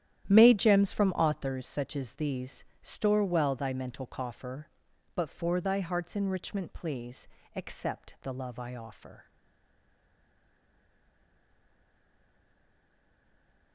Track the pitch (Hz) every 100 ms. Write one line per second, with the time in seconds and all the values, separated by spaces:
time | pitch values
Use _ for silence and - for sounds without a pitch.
0 | _ _ - 202 240 220 226 202 196 -
1 | 196 - 160 147 135 131 - - 135 143
2 | 127 - 151 131 131 - - _ - -
3 | 208 208 196 175 143 131 139 131 127 -
4 | 131 - 123 - 127 135 151 _ _ _
5 | _ - 156 - 170 180 185 196 170 180
6 | 170 202 196 185 - 196 175 - 165 131
7 | 120 123 - - - 202 - - 156 107
8 | - - 135 127 127 120 123 123 110 -
9 | - - - _ _ _ _ _ _ _
10 | _ _ _ _ _ _ _ _ _ _
11 | _ _ _ _ _ _ _ _ _ _
12 | _ _ _ _ _ _ _ _ _ _
13 | _ _ _ _ _ _ _